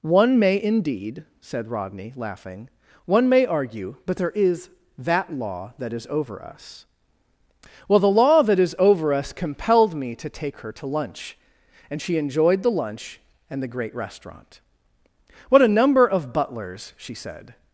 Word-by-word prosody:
One 205 +10 +4
may 200 -1 +3
indeed," 155 - -3 0.2
said 115 -1 -9
Rodney, 100 -1 -8
laughing, 105 -1 -12 0.4
"one 225 +8 +3
may 255 0 +6
argue, 120 - -5
but 185 - -3
there 175 -3 -2
is 180 -4 -1 0.3
that 170 +8 -1
law 110 - -8
that 120 -4 -8
is 115 0 -9
over 145 -10 -5
us."" - - -18 1.0
Well, 205 +1 +6
the 200 0 +4
law 255 +10 +6
that 215 -8 +2
is 180 -2 +2
over 185 -6 +4
us 140 0 -3
compelled 215 +6 +2
me 130 -6 -7
to 150 +5 -10
take 145 -1 -9
her 110 - -11
to 140 - -13
lunch, 150 -1 -7 0.5
and 150 +1 -7
she 170 +2 -3
enjoyed 160 +5 +1
the 240 - +2
lunch 115 - -7 0.3
and 135 0 -7
the 130 - -6
great 120 -2 -8
restaurant.' - - -13 0.9
What 275 +1 +8
a 250 - +7
number 250 +4 +5
of 175 - -3
butlers,' 105 -8 -6
she - - -13
said. - - -14
155 Hz, 160 wpm, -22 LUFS, 120-200 Hz, 1.0 s, What